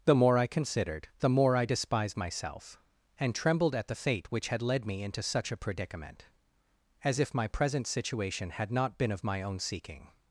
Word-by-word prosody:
The 155 - +9
more 125 -1 +8
I 125 0 +4
considered, 105 - -2
the 135 - +4
more 130 0 +6
I 125 -1 +3
despised 115 -4 0
myself, - - -6 0.4
and 125 -5 0
trembled 165 -1 +3
at - - -3
the 115 - -4
fate 120 - -1
which 115 -2 -2
had 120 0 -2
led 125 0 0
me 100 -1 -5
into 100 0 -5
such - - -1
a - - -4
predicament, - - -8 0.8
as 140 0 +2
if 145 - +1
my 115 -2 0
present 145 -1 0
situation 100 -7 -3
had 110 +5 -4
not 130 +1 0
been 125 -5 +1
of 95 -4 -6
my 95 -2 -2
own 95 -1 -5
seeking. 90 - -7
120 Hz, 200 wpm, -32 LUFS, 105-135 Hz, 0.8 s, The